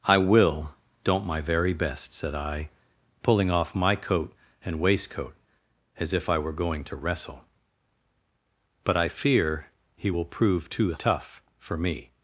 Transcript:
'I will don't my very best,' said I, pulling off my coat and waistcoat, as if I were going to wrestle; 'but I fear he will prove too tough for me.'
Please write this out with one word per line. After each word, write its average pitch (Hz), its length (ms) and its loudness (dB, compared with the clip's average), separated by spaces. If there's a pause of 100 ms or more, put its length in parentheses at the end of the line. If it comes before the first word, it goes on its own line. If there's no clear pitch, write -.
'I 98 140 6
will 92 560 4 (280)
don't 95 220 0
my 80 160 -2
very 85 320 0
best,' 80 400 -6
said 73 220 -6
I, 76 340 -6 (540)
pulling 101 280 4
off 85 240 0
my 95 200 2
coat 87 400 -2 (300)
and 82 140 -4
waistcoat, 85 560 0 (640)
as 85 160 -4
if 90 160 -2
I 85 80 2
were 78 160 -4
going 80 320 -4
to - 100 -10
wrestle; 76 500 -6 (1400)
'but 92 120 2
I 85 120 2
fear 82 580 0 (280)
he 101 160 -2
will 85 160 -2
prove 90 460 0
too 95 260 -2
tough - 480 -4 (160)
for - 180 -8
me.' 82 340 -4 (120)